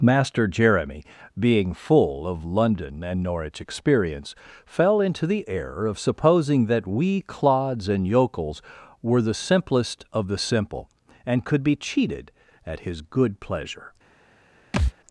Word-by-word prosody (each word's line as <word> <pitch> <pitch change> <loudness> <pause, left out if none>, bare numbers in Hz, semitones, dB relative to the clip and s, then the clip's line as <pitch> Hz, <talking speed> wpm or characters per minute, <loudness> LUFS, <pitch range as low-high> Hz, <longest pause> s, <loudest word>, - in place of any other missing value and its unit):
Master 130 -2 +4
Jeremy, 95 -9 +2 0.3
being 105 -4 +3
full 70 -1 +2
of 90 -3 -6
London 90 -5 -1
and 90 +1 -4
Norwich 85 -4 -5
experience, 70 -3 -1 0.3
fell 200 +6 +3
into 180 -5 0
the 205 +1 -2
error 95 +2 -5
of 105 -4 -3
supposing 155 -6 +3
that 115 -3 0
we 180 - 0
clods 130 - 0
and 100 -3 0
yokels 95 - +1 0.4
were 120 +1 +3
the 110 -1 -1
simplest 135 -11 0
of 110 -3 -2
the 100 -1 -4
simple, 110 0 -2 0.4
and 125 0 0
could 150 -3 0
be 145 0 +3
cheated 255 - -3 0.3
at - - -9
his 85 -4 -8
good 100 - -1
pleasure. - - -9
110 Hz, 135 wpm, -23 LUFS, 90-135 Hz, 0.4 s, Master